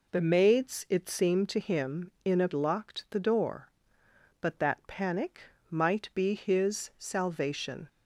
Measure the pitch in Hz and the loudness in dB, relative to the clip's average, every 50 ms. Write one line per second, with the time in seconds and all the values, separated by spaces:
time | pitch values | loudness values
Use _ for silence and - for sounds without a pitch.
0 | _ _ - 180 170 160 170 175 190 208 226 254 262 - - - - _ 196 175 | _ _ -2 0 2 4 6 6 8 6 6 4 2 -4 -10 -12 -4 _ -2 -2
1 | - - - - 190 175 180 185 202 202 - 226 - - 185 151 135 131 143 170 | -2 -4 -2 0 2 2 2 2 0 0 -2 -4 -2 0 -2 0 0 -2 -4 -8
2 | 180 - _ _ _ 196 185 180 180 175 - 143 147 151 170 214 214 - - - | -10 -10 _ _ _ 0 2 2 2 2 0 0 0 0 -2 -2 -6 -12 -16 -16
3 | - _ - 208 185 220 226 220 175 - - - - _ _ _ _ _ _ _ | -14 _ -6 -2 0 2 2 2 0 -2 -4 -10 -16 _ _ _ _ _ _ _
4 | _ _ _ _ _ _ _ _ - 165 - _ 151 143 131 - _ - - - | _ _ _ _ _ _ _ _ -4 -4 -2 _ 0 0 0 -2 _ -16 -6 -4
5 | 196 185 170 190 294 370 _ - - - _ _ _ _ 165 160 160 165 196 214 | -2 -2 -2 -2 -4 -6 _ -18 -20 -20 _ _ _ _ -2 0 0 0 0 -2
6 | - - _ 190 185 196 214 - - - 190 185 190 202 214 - - - _ _ | -4 -6 _ -2 0 0 -2 -2 0 0 0 2 2 0 -2 -4 -10 -12 _ _
7 | - - - 190 185 180 165 156 143 143 147 - - - 127 - 156 - _ _ | -14 -6 -4 -2 -2 -2 -2 -2 -4 -4 -4 -6 -8 -10 -10 -12 -14 -16 _ _
8 | _ | _